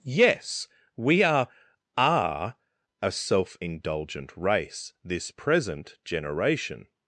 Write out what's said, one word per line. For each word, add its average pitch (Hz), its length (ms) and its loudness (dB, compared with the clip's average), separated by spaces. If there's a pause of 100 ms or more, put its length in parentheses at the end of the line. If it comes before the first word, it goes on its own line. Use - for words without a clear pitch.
"Yes! - 640 2 (280)
we 147 260 4
are 151 260 4 (500)
are 113 580 2 (480)
a 98 80 0
self - 520 0
indulgent 78 720 -6
race, 87 560 -2 (100)
this 87 280 -6
present 110 760 -4
generation. 78 840 -4 (200)